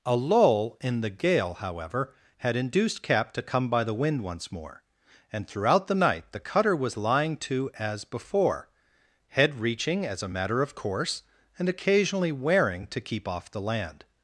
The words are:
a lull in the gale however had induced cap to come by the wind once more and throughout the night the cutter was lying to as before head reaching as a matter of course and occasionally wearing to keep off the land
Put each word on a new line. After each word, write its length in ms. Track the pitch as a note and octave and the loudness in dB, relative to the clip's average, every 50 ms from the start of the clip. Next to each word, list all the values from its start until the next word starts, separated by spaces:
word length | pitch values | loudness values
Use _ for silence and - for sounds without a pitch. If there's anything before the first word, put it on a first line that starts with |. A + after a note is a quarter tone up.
| _ | _
a 100 | B2+ B2 | 2 0
lull 600 | A#2+ B2+ D3+ G3+ A#3+ A3 C#3+ A2 G#2 G#2+ A#2 - _ | 0 2 4 6 6 8 6 6 4 0 -4 -8 _
in 200 | - B2+ B2 A#2 | -4 -2 -2 0
the 100 | A2+ G#2+ | -2 -4
gale 420 | F#2+ - - F3 F#3 C#3 F#2+ F2 F2 | -4 -2 0 2 2 2 2 -2 -6
however 600 | - G#2 F#2 E2+ E2+ D#2+ D#2+ - B2+ C3+ - _ _ _ _ _ | -6 -6 -6 -6 -6 -8 -4 -4 -4 -4 -4 _ _ _ _ _
had 180 | _ - B2 A#2 | _ -4 -2 0
induced 480 | B2 B2+ B2+ - F#3 A3 A3 - - - | 0 -2 0 0 0 0 0 -2 -6 0
cap 300 | - C3+ A2 A2+ - - | 2 2 2 2 0 -6
to 100 | - - | -8 -6
come 260 | - - B2+ B2+ A#2+ | 0 0 0 2 2
by 140 | B2 A#2 A2+ | 0 0 0
the 100 | A2+ G#2+ | 0 -2
wind 300 | A2 C#3+ D#3 D3+ C3 G#2 | -2 0 0 -2 -2 -4
once 280 | F2+ E2+ E2 - - | -6 -6 -8 -8 -10
more 300 | G2 E2+ D#2 C#2 - - _ _ _ _ _ _ - - _ _ | -10 -10 -10 -12 -16 -18 _ _ _ _ _ _ -20 -20 _ _
and 160 | - G#2+ F#2+ | -8 -8 -8
throughout 380 | - - G#2 G2+ A#2 D#3+ G3 F#3+ | -6 -4 0 2 4 4 4 2
the 100 | - G3 | 0 0
night 360 | F#3+ F3+ D3 F2 E2 - _ | 2 4 2 2 0 -6 _
the 80 | - G#2+ | -12 -12
cutter 360 | - - - F#3+ G#3+ G#3+ F#3 | -10 0 2 2 4 4 2
was 220 | D3 C3 A#2+ - | 2 0 -2 -2
lying 400 | A2 G#2 A2 B2+ C#3+ D3+ D#3+ D#3 | -2 0 2 2 2 2 0 -2
to 320 | - - - C3+ B2+ C3+ C3 - | -6 -4 -4 -2 -2 -2 -4 -4
as 260 | - A2 G#2+ G#2+ G#2 - | -4 -4 -4 -4 -6 -8
before 680 | _ - A#2+ - - - G3+ F#3+ C3 E2 - - _ _ _ _ _ _ _ _ _ _ _ _ | _ -10 -10 -8 0 2 2 4 4 2 0 -6 _ _ _ _ _ _ _ _ _ _ _ _
head 260 | _ - C3 C#3 D3+ C#3+ A#2+ | _ 4 4 4 4 2 0
reaching 440 | A2 A#2 A#2 - - D3+ E3+ G3+ F#3+ | -2 -2 -2 0 -2 -2 -2 -2 -2
as 200 | A#2 G2 - G#2+ | -4 -6 -6 -6
a 120 | F#2+ F2+ | -4 -2
matter 280 | F#2 F#2+ G2+ A2+ B2+ | -2 -2 0 0 0
of 120 | C#3+ - - | -2 -2 -4
course 500 | - - G#2 F#2+ G#2+ D#3+ - - - _ _ _ _ _ _ _ - | -8 -6 -4 -4 -2 -4 -4 -6 -8 _ _ _ _ _ _ _ -4
and 100 | F#3 F#3 | -2 -2
occasionally 640 | F3+ - - G3 G3 G#3 G3+ - G3 F#3+ F3+ E3 | -2 0 0 2 2 4 2 2 0 0 0 -2
wearing 540 | D3 C3 B2+ D#3 F3+ G3 D3+ G#2 F2+ F2+ F#2+ | -2 -2 0 2 2 4 2 2 0 -6 -10
to 160 | - - B2 | -8 -8 -8
keep 260 | - - A#2 G#2+ - G2 | -6 -4 -6 -6 -4 -4
off 240 | F2+ F2 - - | -6 -6 -8 -8
the 80 | - G#2+ | -8 -6
land 460 | G2 G#2+ A2+ A2+ F#2+ D#2+ C#2+ - - _ _ _ | -4 -2 -2 -2 -4 -6 -10 -16 -20 _ _ _